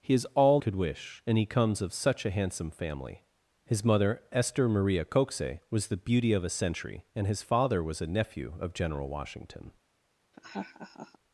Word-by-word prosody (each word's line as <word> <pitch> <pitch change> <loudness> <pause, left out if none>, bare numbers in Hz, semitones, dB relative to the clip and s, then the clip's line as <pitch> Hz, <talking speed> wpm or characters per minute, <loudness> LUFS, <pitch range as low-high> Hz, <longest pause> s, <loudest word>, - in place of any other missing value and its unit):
He 135 - +1
is 120 - +2
all 140 +1 +8
could 110 -7 -3
wish, 90 -4 -5
and 115 -1 +3
he 110 - +3
comes 110 -2 +2
of 95 -4 -4
such 135 -4 0
a - - +1
handsome 95 -4 -3
family. 75 -7 -9 0.4
His 110 -3 -1
mother, 105 0 +3
Esther 125 +1 +2
Maria 100 -5 +2
Coxe, 135 - 0
was 110 -3 -1
the 105 - -2
beauty 120 +3 +2
of 95 -3 0
a 90 - -3
century, - - -4
and 105 - -2
his 105 -2 -1
father 120 -6 +2
was 80 0 -5
a - - -3
nephew 110 -1 -4
of 90 -2 -6
General 75 -7 -4
Washington. 70 0 -11
105 Hz, 175 wpm, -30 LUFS, 90-120 Hz, 0.4 s, all